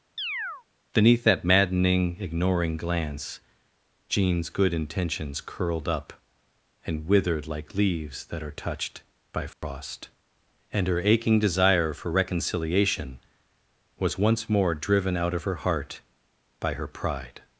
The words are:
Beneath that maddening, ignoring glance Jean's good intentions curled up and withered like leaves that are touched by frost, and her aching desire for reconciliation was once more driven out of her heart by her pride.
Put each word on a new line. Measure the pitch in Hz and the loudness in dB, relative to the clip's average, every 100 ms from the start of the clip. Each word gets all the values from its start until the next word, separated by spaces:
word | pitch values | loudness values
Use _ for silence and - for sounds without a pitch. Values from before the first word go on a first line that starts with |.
| _ - 1077 1047 698 - _ _ _ | _ -10 -8 -6 -8 -10 _ _ _
Beneath | - 110 120 | 4 6 6
that | 113 90 | 4 4
maddening, | 87 92 95 92 92 92 90 87 | 4 4 4 2 2 4 0 -2
ignoring | 92 82 90 87 85 80 | -4 0 2 2 0 -2
glance | 85 87 78 73 - - _ _ _ _ _ _ _ | -2 -2 -2 -6 -10 -14 _ _ _ _ _ _ _
Jean's | - 92 87 82 | 0 2 2 -2
good | - 95 | 0 2
intentions | 82 76 - 87 - 76 71 | 2 -2 -2 -2 -2 -6 -8
curled | - - 87 82 73 | -12 -4 -2 -2 -2
up | 76 - - _ _ _ _ _ _ | -4 -4 -20 _ _ _ _ _ _
and | - 78 78 | -6 -4 4
withered | 101 90 78 78 | 4 4 -2 -4
like | 78 76 98 | -8 -6 0
leaves | 101 85 76 73 - | 0 0 -6 -12 -10
that | 82 | -8
are | 76 | -8
touched | 73 85 76 - - _ _ _ | -6 -6 -6 -8 -10 _ _ _
by | 80 | -6
frost, | 76 - 73 69 - - - _ _ _ _ _ _ | -6 -8 -8 -8 -12 -14 -16 _ _ _ _ _ _
and | 104 92 | -2 0
her | 87 | 2
aching | 98 110 113 107 | 4 4 4 2
desire | 104 85 95 90 80 | 2 4 4 4 0
for | 76 87 | -4 -2
reconciliation | 90 92 90 - 87 80 92 98 - 69 64 _ _ _ _ _ _ _ _ | 0 0 -2 -2 -2 0 2 2 -2 -8 -12 _ _ _ _ _ _ _ _
was | 92 - | -2 2
once | 107 110 - | 2 2 2
more | 104 92 78 | 2 2 -2
driven | 76 101 95 90 | 2 2 2 0
out | 87 | 0
of | 85 | -2
her | 98 87 | -4 -2
heart | 92 78 73 - _ _ _ _ _ _ | -2 -2 -4 -14 _ _ _ _ _ _
by | 80 | -4
her | 71 73 | -4 -8
pride. | - 82 69 64 - _ | -6 -4 -4 -8 -18 _